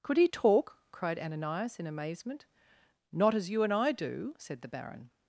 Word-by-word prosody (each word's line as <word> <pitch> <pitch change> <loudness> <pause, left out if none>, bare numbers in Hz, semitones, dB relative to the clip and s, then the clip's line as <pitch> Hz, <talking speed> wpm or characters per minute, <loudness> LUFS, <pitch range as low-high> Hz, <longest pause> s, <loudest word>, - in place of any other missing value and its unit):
"Could 285 +1 -1
he 345 +1 +9
talk?" 235 -6 +4
cried 165 -2 -4
Ananias 160 +8 -5
in 170 - -6
amazement. 165 - -8 0.7
"Not 215 +5 +5
as 200 -4 -1
you 220 0 +2
and 210 -1 +2
I 240 +8 +3
do," 270 +1 -6
said - - -11
the - - -12
Baron. - - -12
210 Hz, 180 wpm, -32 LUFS, 165-245 Hz, 0.7 s, he